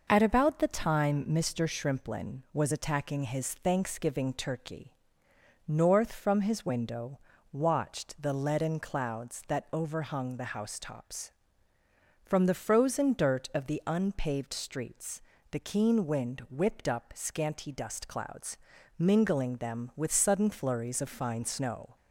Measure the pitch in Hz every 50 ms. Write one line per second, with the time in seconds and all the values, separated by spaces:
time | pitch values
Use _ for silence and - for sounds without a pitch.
0 | _ - - 208 220 214 208 247 277 311 302 - 311 294 - - - 165 156 151
1 | 147 147 147 147 - - 151 165 156 - - - 165 156 - - - 147 135 127
2 | - 117 110 107 - 104 127 131 - _ - 156 151 131 151 147 - 156 151 143
3 | - - 147 143 139 107 131 131 127 - - - - 185 180 185 190 - - -
4 | - 156 131 147 131 131 131 - - - 123 - - - - - - - _ _
5 | _ _ _ _ _ _ _ _ _ _ _ _ _ - 151 156 165 175 190 208
6 | 233 226 - - - 208 202 208 196 214 226 - - 139 - 120 117 110 120 117
7 | 117 127 139 - - _ - _ _ _ - 139 151 165 160 135 - - - -
8 | - - - - 147 147 139 135 139 143 151 151 160 160 160 156 - - - 143
9 | 127 117 113 113 120 120 - - - - 147 143 - - - 160 165 151 156 160
10 | 147 - 156 135 127 127 127 120 127 113 - 110 104 - - - - - 110 117
11 | - _ - - - - _ _ _ _ _ _ _ _ _ _ _ _ _ _
12 | _ _ _ _ _ - - 185 185 180 180 - - - 214 226 254 269 247 -
13 | 277 277 233 - 160 135 131 131 - - - - - - 151 - _ - 160 175
14 | 190 196 190 - - 160 143 139 135 _ - - - - - 139 120 - - _
15 | - - - - - _ _ _ _ _ - 147 _ - - 202 214 226 233 226
16 | 190 143 151 139 123 120 131 135 123 - 131 135 180 220 - - - 147 120 120
17 | _ _ - - - - - - 156 151 151 - - 147 135 - 120 110 - -
18 | - - - 123 107 - - - - - - _ - _ - - - _ _ -
19 | 165 190 202 220 220 196 170 139 127 123 123 120 123 117 113 117 120 127 _ -
20 | 156 156 - - - 208 202 185 208 214 - - - 131 123 117 117 120 123 -
21 | 139 - - - 131 120 117 117 117 - - - 135 123 110 - - - - _
22 | _ _